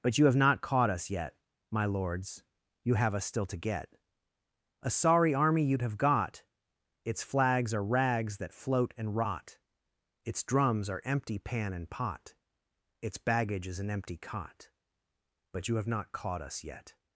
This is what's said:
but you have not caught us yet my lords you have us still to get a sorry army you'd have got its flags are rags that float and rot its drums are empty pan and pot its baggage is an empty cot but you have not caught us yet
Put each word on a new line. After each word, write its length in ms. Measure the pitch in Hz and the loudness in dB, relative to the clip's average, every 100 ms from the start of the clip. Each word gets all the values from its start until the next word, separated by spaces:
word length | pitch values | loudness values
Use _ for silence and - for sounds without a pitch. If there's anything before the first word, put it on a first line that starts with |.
but 160 | 127 120 | 0 6
you 80 | |
have 100 | 147 | 6
not 260 | 131 139 123 | 6 4 2
caught 280 | - 131 117 | 0 2 4
us 200 | 90 - | 0 -2
yet 280 | 95 76 _ _ _ _ | -4 -4 _ _ _ _
my 160 | 107 | 0
lords 580 | 104 98 92 90 95 - _ _ _ _ | 0 0 -2 -2 -6 -14 _ _ _ _
you 120 | 120 | 0
have 180 | 110 113 | 2 2
us 120 | 101 | 0
still 200 | - 113 | -4 -4
to 120 | 98 87 | -4 -4
get 360 | 107 90 - _ _ _ _ _ _ _ _ _ | -4 -6 -8 _ _ _ _ _ _ _ _ _
a 80 | - | -6
sorry 460 | - 165 170 165 | 0 4 6 4
army 280 | 135 156 160 | 4 4 4
you'd 200 | 143 135 | 2 0
have 140 | 120 104 | 0 0
got 460 | 143 131 90 - _ _ _ _ _ _ | 2 2 0 -8 _ _ _ _ _ _
its 180 | - 110 | -6 -6
flags 500 | - 135 131 127 117 | -2 2 4 4 0
are 100 | 107 | -2
rags 540 | 101 127 131 117 110 101 | 0 2 2 0 -2 -6
that 160 | 90 | -10
float 400 | - - 131 120 - | -8 0 2 0 -2
and 180 | 110 | -4
rot 440 | 104 113 87 - - _ _ _ _ _ _ | 0 -2 -4 -10 -20 _ _ _ _ _ _
its 180 | - - | -8 -8
drums 460 | - 135 139 110 101 | 0 2 4 2 -2
are 140 | 92 | -6
empty 320 | 127 143 - 104 | -2 -4 -2 -8
pan 360 | - 120 104 | -4 -4 -2
and 140 | 90 85 | -4 -8
pot 460 | - 117 73 - _ _ _ _ _ _ _ | -6 -6 -6 -14 _ _ _ _ _ _ _
its 180 | 113 - | -10 -4
baggage 480 | - 117 110 98 92 | 0 2 0 -4 -6
is 120 | 90 | -6
an 120 | 101 | -4
empty 260 | 104 92 85 | -4 -6 -12
cot 520 | - 107 78 _ - _ _ _ _ _ _ _ _ | -8 -8 -8 _ -20 _ _ _ _ _ _ _ _
but 160 | 92 104 | -8 -2
you 80 | |
have 120 | 113 107 | -2 -2
not 240 | 113 101 | -4 -4
caught 300 | - 101 90 | -8 -4 -6
us 220 | 69 - | -6 -10
yet 320 | 78 62 - _ _ | -10 -14 -18 _ _